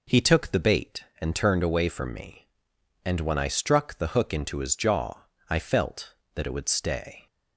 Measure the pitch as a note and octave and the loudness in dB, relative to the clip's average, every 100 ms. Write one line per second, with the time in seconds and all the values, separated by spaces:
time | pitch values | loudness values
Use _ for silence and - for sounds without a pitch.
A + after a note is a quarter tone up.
0 | - B2 - E3 - F#2 G#2+ F#2 - - | 4 4 6 4 4 0 2 2 0 -16
1 | - _ D#2+ - G#2+ F2+ E2+ E2+ E2+ - | -18 _ -4 2 2 2 2 2 0 -2
2 | B1+ A1 - - _ _ _ _ _ _ | -8 -8 -14 -20 _ _ _ _ _ _
3 | F#2 F2+ D#2+ D2 C#2+ - - D3 - - | -4 -2 0 0 0 -2 2 0 0 -6
4 | E2 B2 A2 D2+ C#2+ D2 C2+ - G#2+ F#2 | 0 0 0 -4 -4 -6 -4 0 0 0
5 | A#1 - _ _ _ D#2+ - B2+ D#2+ - | -2 -10 _ _ _ -4 0 0 0 -8
6 | - _ _ - C#2 C2+ - - F2 B1+ | -16 _ _ -8 -6 -4 -2 -2 -2 -4
7 | - - _ _ _ | -8 -20 _ _ _